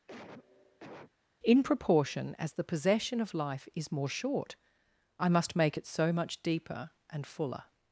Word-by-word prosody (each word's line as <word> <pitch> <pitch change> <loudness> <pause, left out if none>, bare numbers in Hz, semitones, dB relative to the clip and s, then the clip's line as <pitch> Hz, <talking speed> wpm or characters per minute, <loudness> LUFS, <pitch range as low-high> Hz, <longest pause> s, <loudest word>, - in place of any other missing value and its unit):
In 250 +4 +8
proportion 155 - +2
as 160 - -5
the 175 - -3
possession 200 - +1
of 220 -5 -4
life 140 -4 -4
is 160 -2 -7
more 140 -3 -2
short, 255 - -3 0.6
I 180 0 +2
must 170 0 +3
make 160 -2 +3
it 160 - -7
so 160 0 +1
much 170 -1 -3
deeper 165 -1 -4 0.2
and 150 -4 -8
fuller. - - -6
165 Hz, 145 wpm, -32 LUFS, 150-190 Hz, 0.6 s, In